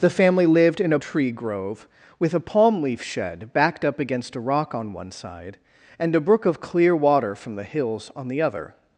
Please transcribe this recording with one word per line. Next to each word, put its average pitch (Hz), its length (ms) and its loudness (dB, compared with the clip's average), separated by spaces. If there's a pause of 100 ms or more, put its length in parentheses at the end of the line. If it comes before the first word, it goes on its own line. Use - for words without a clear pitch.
The 180 80 4
family 180 380 4
lived 165 340 4
in 165 120 2
a 147 80 2
tree 139 320 -2
grove, 107 520 -8 (320)
with 165 160 -2
a 175 60 0
palm 214 420 2
leaf 127 220 -4
shed 92 500 -8
backed 156 300 2
up 147 160 -2
against 127 380 -6
a - 20 -6
rock 139 340 -2
on 110 200 -8
one 90 180 -12
side, 90 460 -14 (420)
and 165 160 0
a 165 60 4
brook 208 240 2
of 170 160 0
clear 175 340 2
water 143 400 2
from 107 220 -12
the 101 80 -8
hills 113 500 -6
on 135 140 -10
the 135 120 -4
other. 101 340 -6 (240)